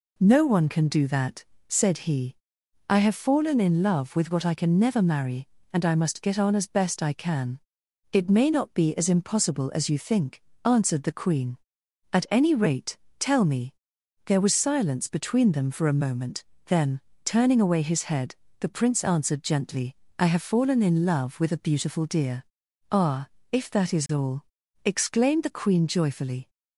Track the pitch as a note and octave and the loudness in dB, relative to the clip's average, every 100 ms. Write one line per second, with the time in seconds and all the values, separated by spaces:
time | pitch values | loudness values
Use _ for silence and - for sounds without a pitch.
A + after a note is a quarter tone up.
0 | _ _ F#3+ C4+ D#4 G3 D3+ E3 D#3 D#3 | _ _ 6 6 4 2 2 0 0 0
1 | C#3 C#3 C3 - - - _ - G#3 E3+ | 0 -2 -4 -8 -20 -20 _ 0 0 0
2 | E3+ C#3 B2+ - _ _ _ _ - G3+ | -2 -4 -4 -10 _ _ _ _ 0 2
3 | G#3 - - C#4+ D#4 C4+ F#3 E3 G3+ D#3+ | 2 0 0 0 2 2 2 2 2 0
4 | C3+ E3 E3 E3+ F3 E3 E3+ F3 A#3+ B3+ | -2 -4 -2 -2 -2 -2 0 2 2 2
5 | F3+ D3 C3 B2+ C#3 - _ F3+ E3+ D#3+ | 0 0 -2 -6 -10 -20 _ -2 0 0
6 | E3 - G3 G3 G3+ G#3 F#3+ G3+ F#3 - | 0 -2 -4 0 0 0 0 0 0 -2
7 | D3+ - E3+ D3 B2+ B2+ _ _ _ _ | -4 -4 -4 -4 -4 -8 _ _ _ _
8 | _ G3+ F3+ G3+ C#4+ D4+ - - D#3 - | _ -2 2 4 4 0 -2 0 0 0
9 | F3 F3 - A3 - C#3+ C3+ D#3+ D3 D3 | 0 0 0 -2 -2 -2 -4 -4 -2 -4
10 | - A3 C3+ - _ - A#3+ B3 G3 D3+ | 0 -2 -2 -8 _ -4 2 2 2 -2
11 | D3 - F#3+ D3 B2+ B2 _ _ _ _ | -4 -4 -2 0 -2 -8 _ _ _ _
12 | _ F#3+ - A3+ D#4+ C#4 G3 C3+ - - | _ -2 0 2 2 2 0 -2 -6 -16
13 | - _ - C4+ F3 C3 B2 _ _ _ | -20 _ -2 2 2 0 -4 _ _ _
14 | _ _ - F#3+ G3 - C#4+ C#4+ F3+ B2+ | _ _ -2 2 2 0 0 0 -2 -2
15 | - - - B3 A#3 C#3+ C3+ - D#3+ C#3+ | -6 -8 -2 2 2 2 -2 -2 0 0
16 | C#3 B2 B2 - - - - F3 C#3 C3+ | -2 -4 -6 -10 -16 -20 -2 0 0 -4
17 | _ - - A3+ B3+ B3 F#3+ E3+ D3+ E3 | _ -12 -2 2 4 4 2 0 0 -4
18 | - D3 B2+ - - _ E3 - A#3+ A#3+ | -2 -4 -4 -10 -20 _ -8 -2 -2 0
19 | - E3+ - C#3+ - D3 C3+ C3 B2+ - | 0 0 0 -4 -2 -2 -2 -6 -6 -10
20 | - - F3+ F3 - A3+ C4+ B3+ G3 E3 | -18 -2 2 2 0 0 2 2 2 2
21 | F3 D#3 B2+ - D#3+ E3 E3 D3 D#3 - | 2 0 -2 -2 -2 -2 -2 -2 -2 -4
22 | D#3 E3+ C3+ B2 - _ _ _ _ G3+ | -2 -2 -2 -6 -12 _ _ _ _ 0
23 | E3 C3+ C#3+ - _ B3+ - G#3 F3+ E3 | 0 -2 -8 -18 _ -6 -2 -2 0 -2
24 | C#3+ D3 C3+ C#3 _ _ _ _ G#3+ - | -2 -2 -2 -6 _ _ _ _ -4 -4
25 | - A#3 B3+ D#4 D4+ - G#3 F3+ D#3+ F#3 | -2 0 2 0 -4 -4 0 2 2 0
26 | D3+ - C3 B2+ - _ _ | -2 -2 -6 -6 -10 _ _